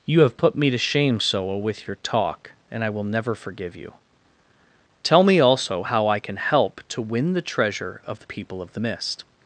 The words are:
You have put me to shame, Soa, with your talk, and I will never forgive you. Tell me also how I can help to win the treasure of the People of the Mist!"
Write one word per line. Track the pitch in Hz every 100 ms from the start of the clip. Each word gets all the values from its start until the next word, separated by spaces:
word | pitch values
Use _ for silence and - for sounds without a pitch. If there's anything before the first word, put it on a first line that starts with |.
You | - 165
have | 139 -
put | 165
me | 143 143
to | 123
shame, | - 143 143 110
Soa, | - 101 95 98
with | 107 101 -
your | 98
talk, | - 117 87 76 - _ _
and | 113
I | 110
will | 104
never | 104 110 113
forgive | 107 - 92 90
you. | 85 50 - _ _ _ _ _ _ _ _ _ _
Tell | - 165
me | 196 185
also | 127 131 - 92
how | 101 113 107
I | 104
can | - 98
help | - 147 98 - -
to | -
win | 110 117 160
the | 180
treasure | - - 107 - 92 -
of | - 110
the |
People | - - 95 95
of | 87
the | -
Mist!" | 113 90 - - - _